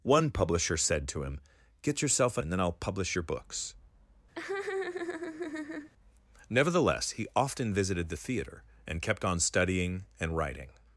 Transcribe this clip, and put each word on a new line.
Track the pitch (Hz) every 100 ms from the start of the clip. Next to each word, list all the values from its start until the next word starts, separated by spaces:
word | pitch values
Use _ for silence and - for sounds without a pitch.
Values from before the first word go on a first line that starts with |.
One | 110 147 156
publisher | - 85 85 - 80
said | - 78 69
to | 76
him, | 69 71 - _ _ _
"Get | 143 147
yourself | 147 - 123
a | 120
and | 78
then | 92
I'll | 90 -
publish | - 98 92
your | 113
books". | 82 - - - - - - - - - _ - 330 392 403 392 359 349 339 320 339 311 330 311 302 311 294 _ - _ _ - -
Nevertheless, | 117 151 175 107 60 -
he | - 104 -
often | 135 - 110
visited | 98 95 87 82
the | 87
theatre | - 120 - - - - -
and | 82
kept | 110 107 98
on | 87
studying | - 95 90 92 90 92 - -
and | 82 80
writing. | 76 65 65 - _